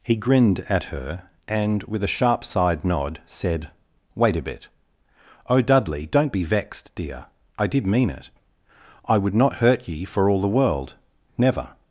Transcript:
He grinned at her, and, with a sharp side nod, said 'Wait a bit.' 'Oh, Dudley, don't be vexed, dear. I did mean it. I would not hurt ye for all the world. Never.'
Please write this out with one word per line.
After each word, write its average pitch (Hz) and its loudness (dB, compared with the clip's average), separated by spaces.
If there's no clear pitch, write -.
He 117 2
grinned 113 4
at 95 0
her, 73 -10
and, 107 -2
with 101 -4
a 98 -2
sharp 120 0
side 90 0
nod, 80 -2
said 82 -4
'Wait 110 2
a 80 -2
bit.' 67 -12
'Oh, 127 4
Dudley, 104 0
don't 147 0
be 95 -2
vexed, - -4
dear. 69 -8
I 107 0
did 120 0
mean 110 2
it. - -12
I 110 2
would 101 0
not 120 2
hurt 120 2
ye 82 -8
for 98 2
all 98 2
the 101 0
world. 98 0
Never.' 120 0